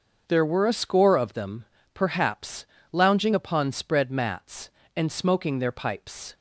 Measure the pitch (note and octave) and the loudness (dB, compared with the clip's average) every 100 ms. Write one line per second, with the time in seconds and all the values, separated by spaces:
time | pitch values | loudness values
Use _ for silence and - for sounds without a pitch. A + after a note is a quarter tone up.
0 | _ _ _ E3 D#3 F3+ G#3+ A3+ - F#3 | _ _ _ 0 2 0 0 -2 0 4
1 | G3 E3 A#2+ - G2 A2 - _ _ - | 6 6 0 -4 -8 -10 -14 _ _ -4
2 | F#3 F3 C3+ G#2 - - - _ _ E3+ | -2 0 -2 -2 -14 -16 -18 _ _ 2
3 | F#3+ G3+ G#3 G3 - D#3+ C#3 - - D3+ | 4 4 2 0 0 -2 -2 -4 0 0
4 | B2+ C3 A2+ F2+ _ - - _ _ - | 0 -2 -4 -6 _ -18 -18 _ _ -4
5 | D#3+ - F#3 F#3 D#3+ C3+ B2 - B2 G2 | -4 -2 0 0 0 -2 -4 -4 -6 -6
6 | - - - - | -12 -16 -18 -18